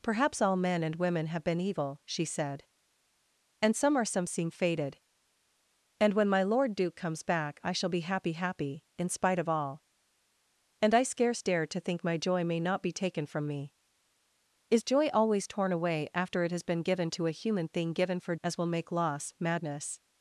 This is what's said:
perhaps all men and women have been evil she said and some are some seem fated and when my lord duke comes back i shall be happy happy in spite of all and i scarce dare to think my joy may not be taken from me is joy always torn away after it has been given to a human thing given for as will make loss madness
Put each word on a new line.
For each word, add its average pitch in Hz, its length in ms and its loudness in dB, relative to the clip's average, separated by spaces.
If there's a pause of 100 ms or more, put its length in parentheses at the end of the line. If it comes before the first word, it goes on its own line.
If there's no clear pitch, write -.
perhaps 240 400 0
all 196 140 4
men 180 280 0
and 160 120 -2
women 170 320 0
have 165 160 -4
been 170 180 0
evil 151 440 -4
she - 200 -2
said 143 400 -6 (960)
and 220 140 4
some 294 200 4
are 240 100 2
some 180 200 0
seem 165 240 -4
fated 160 480 0 (1000)
and 208 160 4
when 208 140 4
my 190 120 4
lord 220 340 2
duke 180 200 0
comes 160 260 -4
back 156 420 -2
i 185 80 -2
shall 185 180 -2
be 175 120 0
happy 180 300 -2
happy 156 520 -6 (140)
in 175 120 -2
spite 185 300 2
of 165 80 -2
all 147 360 -2 (1000)
and 214 140 4
i 247 80 6
scarce 240 400 0
dare 170 240 2
to 180 120 -6
think 175 240 -4
my 170 140 0
joy 180 260 2
may 170 160 0
not 180 220 0
be 180 100 -2
taken 175 360 -4
from 151 180 -4
me 143 300 -8 (960)
is 226 120 4
joy 285 260 4
always 214 360 2
torn 190 260 -2
away 165 440 0
after 180 280 0
it 170 80 0
has 175 120 -4
been 170 180 0
given 180 300 0
to 165 160 -2
a 160 100 -2
human 202 300 -2
thing 165 260 -2
given 180 260 0
for 175 240 -4
as 175 140 -4
will 170 80 0
make 170 260 -2
loss 160 480 -2
madness 165 640 -4 (180)